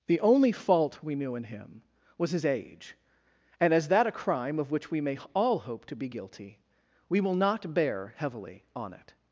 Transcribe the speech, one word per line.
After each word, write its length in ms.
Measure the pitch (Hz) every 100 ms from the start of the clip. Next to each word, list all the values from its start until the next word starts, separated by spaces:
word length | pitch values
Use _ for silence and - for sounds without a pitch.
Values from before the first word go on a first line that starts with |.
| -
The 120 | 170
only 320 | 214 269 262
fault 480 | - - 175 147 -
we 140 | 151
knew 200 | 143 135
in 100 | 123
him 360 | 110 107 104 113 _ _ _ -
was 140 | 170
his 140 | 170
age, 500 | 147 127 78 85 - - _ _ _ _ _ _
and 140 | 170
as 140 | 165 151
that 200 | 190 233
a 40 |
crime 480 | - - 147 123 151
of 120 | 139
which 200 | 151 -
we 100 | 156
may 160 | 147 135 -
all 260 | 196 240 190
hope 260 | 113 113
to 100 | -
be 140 | 131 131
guilty, 520 | 120 95 - 101 104 _ _ _ _ _
we 120 | 196
will 160 | 190 185
not 380 | 196 220 170
bear 400 | 151 147 98 101 -
heavily 460 | 147 120 95 92 _ 127
on 180 | 104
it. 220 | 90 - _ _